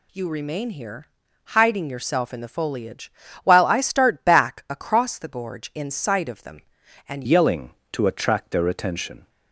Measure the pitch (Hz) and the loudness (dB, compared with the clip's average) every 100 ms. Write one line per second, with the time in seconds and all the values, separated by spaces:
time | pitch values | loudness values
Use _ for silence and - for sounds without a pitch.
0 | _ 190 180 156 147 170 240 156 110 117 | _ -8 -4 -4 -4 -6 -6 -8 -10 -12
1 | - _ _ _ - 220 226 208 151 123 | -16 _ _ _ -2 2 2 2 -6 -8
2 | - 139 123 120 117 - 156 131 110 - | -4 -4 -4 -8 -8 -4 -4 -4 -8 -14
3 | - _ - - - 180 143 143 - - | -18 _ -20 -4 6 8 8 0 0 2
4 | 254 160 - 165 104 - _ 139 - 220 | 2 2 4 4 4 -8 _ -14 0 0
5 | 247 - 151 127 117 107 - 151 143 - | 0 -8 -10 -10 -10 -12 -12 -10 -8 -6
6 | - 196 147 107 - 78 _ _ _ - | -2 -2 -4 -10 -16 -18 _ _ _ -20
7 | - 143 127 170 147 82 64 _ _ - | -12 -8 2 4 4 0 -8 _ _ 0
8 | 101 - - 104 _ 90 87 90 98 85 | 0 0 0 0 _ -2 0 -2 -6 -6
9 | - 58 _ _ _ | -10 -14 _ _ _